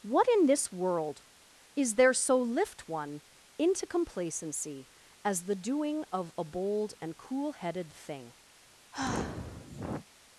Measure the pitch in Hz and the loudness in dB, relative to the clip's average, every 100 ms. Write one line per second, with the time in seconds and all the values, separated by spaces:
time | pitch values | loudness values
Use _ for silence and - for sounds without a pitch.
0 | 202 285 494 453 294 285 - 185 185 175 | 2 4 6 6 6 6 2 0 0 2
1 | 151 139 - - - - - - 262 214 | -2 -6 -16 -20 -20 -20 -8 -2 0 6
2 | 254 247 - 254 240 254 427 - - 160 | 6 6 4 4 4 0 0 -4 -6 -4
3 | 147 147 - - - - 330 381 - 349 | -4 -10 -14 -20 -16 0 2 2 0 -2
4 | 339 - 170 - 160 147 156 135 131 - | -2 -2 -4 -4 -6 -6 -6 -10 -16 -20
5 | - - 208 185 175 202 185 294 302 302 | -20 -4 -2 -2 -2 -2 -2 -2 -2 -4
6 | 302 185 170 - 156 175 196 208 214 - | -4 -6 -4 -6 -6 -4 -2 0 -2 -6
7 | 160 160 - 262 294 277 175 175 165 - | -10 -10 -6 -4 -4 -4 -6 -6 -8 -14
8 | - 143 120 - - - - - - - | -12 -12 -12 -20 -20 -20 -20 -20 -14 -6
9 | 262 240 - - - - - - - - | -2 -2 -4 -8 -10 -12 -14 -10 -8 -8
10 | - - - | -10 -20 -20